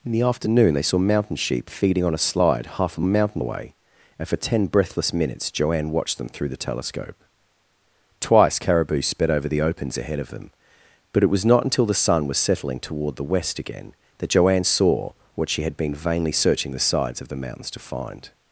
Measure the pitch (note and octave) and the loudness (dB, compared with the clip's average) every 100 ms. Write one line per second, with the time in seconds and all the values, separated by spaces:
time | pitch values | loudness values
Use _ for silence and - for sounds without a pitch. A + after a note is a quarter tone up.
0 | B2 A2+ B2 A#2+ G#2+ A#2 G2+ C#2+ - F2+ | -2 0 0 0 2 6 6 4 2 2
1 | F#2+ G#2+ G#2 D2+ - B1+ - - G2 F2+ | 4 2 0 -6 -2 -2 -4 -2 0 2
2 | F2+ D#2 - - F2 A#1+ - - F2+ - | 0 0 -2 2 4 2 -4 -4 -4 0
3 | F2+ G#2 G#2 E2 B1 - - _ _ _ | 0 2 0 -2 -6 -6 -12 _ _ _
4 | _ - E2 E2 - A#2 F#2 G2+ F#2+ - | _ -10 -4 -4 0 0 4 2 2 -2
5 | - E2+ D2+ G#1+ - - D2+ E2 D#2 D#2 | -2 -2 -2 -4 -8 -2 -2 0 -2 -2
6 | - - A#1 - C#2+ B1+ - A#1 C2 - | -4 -6 -8 -6 -6 -6 -6 -6 -6 -8
7 | - - _ _ _ _ _ _ _ _ | -12 -16 _ _ _ _ _ _ _ _
8 | _ _ - A2 E2+ - - E2+ D#2+ D2 | _ _ 4 6 6 2 2 2 2 -2
9 | - - E2 D2+ C#2+ D2+ D#2 E2 C#2+ B1+ | -2 0 0 0 0 0 0 -2 -6 -6
10 | B1+ D2 C2 G#1 - _ _ _ _ _ | -6 -6 -6 -12 -16 _ _ _ _ _
11 | _ G#2 F#2+ F#2 A2 A#2+ C3 C3 A2 G2+ | _ 2 4 4 6 4 4 0 2 2
12 | - E2+ C#2+ C#2+ - F2+ D2 C2 - D#2 | 2 2 2 -2 0 0 -2 -6 -6 -4
13 | D2 C#2 C#2+ F2+ - - - G1+ G1+ _ | -4 -6 -4 -2 -2 -8 -10 -12 -16 _
14 | _ _ E2+ F#2 F2+ F#2+ F2+ - F#2 A#1+ | _ _ 0 4 4 4 2 4 4 2
15 | G1+ - _ - D#2+ - D#2 D2+ D#2 C#2+ | -4 -14 _ -6 -4 -2 -4 -2 -4 -2
16 | E2+ E2+ D#2+ - F#2 C#2+ C#2 C2+ - D#2 | -2 0 0 0 2 0 -2 -2 0 0
17 | B1+ B1 C2 C#2 B1+ - - - - B1+ | -2 -6 -10 -8 -8 -10 -14 -14 -10 -8
18 | A#1 G1+ - _ _ | -8 -12 -18 _ _